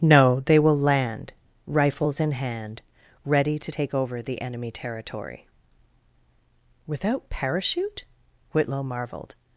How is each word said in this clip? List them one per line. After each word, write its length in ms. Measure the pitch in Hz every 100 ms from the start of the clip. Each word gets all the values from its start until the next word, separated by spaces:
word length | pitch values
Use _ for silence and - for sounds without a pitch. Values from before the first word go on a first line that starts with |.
No, 380 | 160 147 131 127
they 180 | 135 156
will 200 | 156 147
land, 540 | 143 139 123 107 90 - _ _ -
rifles 520 | 147 143 - 151 139
in 120 | 156
hand, 500 | 131 131 117 107 110 _ _ _ _ 139
ready 320 | 143 143 151
to 120 | -
take 240 | 147 143
over 300 | 135 127 123
the 180 | 117 127
enemy 300 | 127 120 117
territory." 760 | - 123 113 - 110 104 62 _ _ _ _ _ _ _ _ _ _ _ _ _ _ -
"Without 420 | 151 202 269 _
parachute?" 720 | - 131 165 - 349 403 - - _ _ _ _
Whitlow 320 | 156 - 139
marveled. 500 | 135 123 120 73 - - _